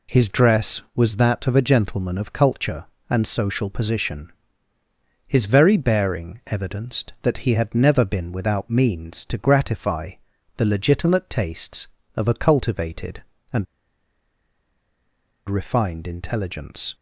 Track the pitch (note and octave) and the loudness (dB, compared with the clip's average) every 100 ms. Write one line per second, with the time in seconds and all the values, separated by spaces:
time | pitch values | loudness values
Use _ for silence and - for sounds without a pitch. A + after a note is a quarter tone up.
0 | - B2+ A2 - A#2+ A2 - - _ - | 2 2 2 4 4 4 0 -6 _ 0
1 | A2+ G#2 A#2+ A#2+ - B2+ B2 B2+ G#2 G2 | 0 2 0 2 2 2 4 2 2 -4
2 | F#2 F#2 G#2 - C#3 - - D#2 - _ | -4 -4 -6 0 0 0 -8 -8 -14 _
3 | _ A#2+ A2 - G2+ - G2+ - G#2+ A2 | _ 0 0 -2 -2 -2 -4 -2 -2 -2
4 | - D2 D2 _ _ _ _ _ _ _ | -4 -6 -14 _ _ _ _ _ _ _
5 | _ _ _ C3+ G#2 C3+ E3 G#3+ B2+ G#2+ | _ _ _ 0 4 6 6 4 2 2
6 | G2 E2+ E2+ A#2 - G2+ F#2+ G2+ A#2+ - | 0 -2 -8 -14 -6 -6 -4 -6 -8 -8
7 | - - B2+ - C3 A2 A2+ A#2 C#3 C3+ | -10 -2 -2 0 0 0 0 4 4 4
8 | G#2 G2 E2+ F#2 G#2 G2+ - A#2 C3 E2+ | 2 -2 -4 -4 -2 -2 0 0 0 -2
9 | D#2+ - - G2+ C#3 C#3 - A2 G#2 D#2+ | -10 -12 -6 -2 2 2 2 -4 -4 -4
10 | F2+ - _ _ _ - A2 G#2 A#2+ C#3 | -8 -14 _ _ _ -2 0 2 2 2
11 | E3+ F3+ _ - F2 E2 - - - _ | 4 0 _ -4 -4 -4 -4 -4 -6 _
12 | _ - A2 A#2 - C#3+ - F#2+ E2 - | _ -4 -2 2 4 4 2 -4 -6 -8
13 | F2 - _ _ _ A#2 F#2 _ _ _ | -12 -12 _ _ _ -4 -4 _ _ _
14 | _ _ _ _ _ _ _ _ _ _ | _ _ _ _ _ _ _ _ _ _
15 | _ _ _ _ - G2+ - B2 G2+ E2 | _ _ _ _ -4 -4 0 -2 0 -4
16 | E2+ E2+ - A2 F#2 D#2 C#2+ - - - | -8 -8 -6 -4 -4 -8 -10 -8 -8 -8